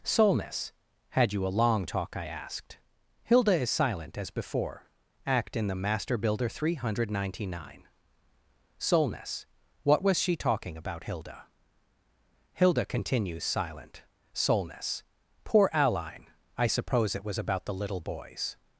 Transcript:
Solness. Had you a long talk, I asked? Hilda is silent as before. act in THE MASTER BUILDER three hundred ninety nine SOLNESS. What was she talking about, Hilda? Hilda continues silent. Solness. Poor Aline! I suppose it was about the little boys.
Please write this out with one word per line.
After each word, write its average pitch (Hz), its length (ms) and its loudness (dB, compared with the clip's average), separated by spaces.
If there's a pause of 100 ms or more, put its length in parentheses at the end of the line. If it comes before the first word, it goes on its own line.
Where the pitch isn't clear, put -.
Solness. - 680 2 (380)
Had 120 220 4
you 98 140 0
a 95 80 0
long 110 320 4
talk, 90 340 -4
I 87 100 -4
asked? - 520 -10 (460)
Hilda 233 280 4
is 143 160 2
silent 95 480 -2
as 101 140 -4
before. - 580 -4 (380)
act 131 300 0
in 110 100 0
THE 98 80 0
MASTER 104 420 -2
BUILDER 107 320 0
three 160 280 -2
hundred 117 340 -2
ninety 98 460 -4
nine 71 320 -14 (920)
SOLNESS. - 680 0 (360)
What 147 220 4
was 190 160 4
she 175 160 0
talking 104 400 -2
about, 85 280 -8
Hilda? - 440 -8 (1040)
Hilda 156 320 4
continues 92 640 -2
silent. 80 580 -6 (300)
Solness. - 720 -2 (420)
Poor 202 260 6
Aline! 104 580 0 (280)
I 120 100 2
suppose - 480 0
it 95 80 -4
was 101 140 -4
about 95 260 -2
the 101 100 -4
little 95 280 -2
boys. - 560 -8 (220)